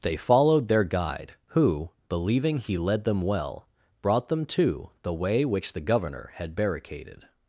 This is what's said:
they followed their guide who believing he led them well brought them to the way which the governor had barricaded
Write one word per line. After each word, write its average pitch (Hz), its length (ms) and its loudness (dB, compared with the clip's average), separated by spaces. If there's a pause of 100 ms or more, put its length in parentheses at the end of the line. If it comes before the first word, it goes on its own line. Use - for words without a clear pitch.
they 82 160 -2
followed 143 500 4
their 110 160 4
guide 80 500 -4 (140)
who 85 420 2 (180)
believing 123 500 0
he 104 200 -4
led 101 260 0
them 104 180 0
well 87 460 -4 (340)
brought 110 280 0
them 160 160 -2
to 127 460 -2 (120)
the 87 100 -4
way 95 300 0
which 107 300 -2
the 87 80 -6
governor 76 540 -2
had 82 200 -8
barricaded 80 720 -6 (220)